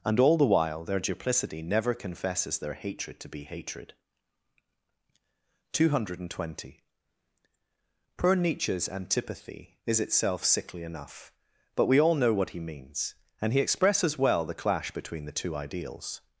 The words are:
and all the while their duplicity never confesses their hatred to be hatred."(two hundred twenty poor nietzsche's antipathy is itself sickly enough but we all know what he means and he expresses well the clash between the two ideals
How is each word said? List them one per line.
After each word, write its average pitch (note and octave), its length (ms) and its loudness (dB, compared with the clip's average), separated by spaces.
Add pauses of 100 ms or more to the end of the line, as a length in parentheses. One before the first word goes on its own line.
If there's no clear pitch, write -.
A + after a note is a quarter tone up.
and A2 160 2
all C#3+ 180 8
the D3 100 6
while E2 360 4
their F#2+ 160 -2
duplicity F2+ 640 -2
never G#2 320 0
confesses F2+ 640 -4
their D2+ 140 -4
hatred - 480 -8
to C#2+ 80 -14
be C#2+ 140 -8
hatred."(two - 2500 -6
hundred F#2 420 0
twenty D#2+ 480 -6 (1400)
poor F#3 180 4
nietzsche's D#3 540 0
antipathy - 960 -6
is A2+ 140 2
itself F#2+ 440 0
sickly F2+ 380 0
enough E2 500 -10 (440)
but A#2 100 4
we C3 160 6
all D#3+ 140 4
know B2 180 4
what G2 160 2
he F2+ 100 -8
means D2 540 -8 (260)
and A2 140 0
he C3+ 60 4
expresses F#3 580 2
well A#2 260 4
the D#2+ 120 -4
clash F#2 340 0
between D2+ 360 -6
the D2 60 -8
two D#2+ 240 -4
ideals D2 680 -8 (180)